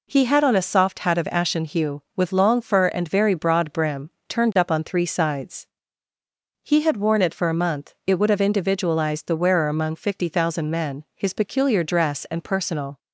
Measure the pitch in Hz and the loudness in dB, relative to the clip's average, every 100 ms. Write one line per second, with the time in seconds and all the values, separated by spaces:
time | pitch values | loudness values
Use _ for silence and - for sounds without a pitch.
0 | _ 277 247 294 285 208 - 196 190 - | _ 0 4 2 4 2 2 0 0 0
1 | 185 170 160 175 175 165 160 170 156 143 | -2 0 0 -2 -2 -2 -2 -2 -2 -4
2 | _ - 180 190 196 240 - 196 180 - | _ -2 0 2 2 2 2 2 2 0
3 | 170 196 214 175 170 165 160 - 156 139 | -2 2 2 0 0 0 0 -2 -2 -4
4 | 147 _ _ - 233 190 175 160 160 180 | -10 _ _ -2 2 2 2 -2 0 -2
5 | 175 - 156 143 117 - - _ _ _ | -2 0 -2 -2 -8 -14 -20 _ _ _
6 | _ _ _ _ _ _ - 302 311 226 | _ _ _ _ _ _ 0 2 2 0
7 | 214 214 175 - 170 165 175 147 - _ | 0 2 0 0 -2 0 -2 -4 -8 _
8 | - 180 214 196 202 202 175 196 175 160 | -2 2 2 2 2 0 -2 -2 0 0
9 | 156 151 - 160 180 180 151 156 156 160 | -2 -4 -4 0 2 2 2 0 -2 -2
10 | 208 - 170 - 165 165 151 165 151 135 | -6 -4 -2 0 -2 -2 -2 -2 -4 -6
11 | - _ 190 - 208 269 277 202 156 175 | -14 _ -6 -2 -4 0 0 0 0 0
12 | 156 143 - 165 - 190 - 156 139 135 | 0 -4 -6 -8 -4 -4 -2 -4 -6 -12
13 | _ | _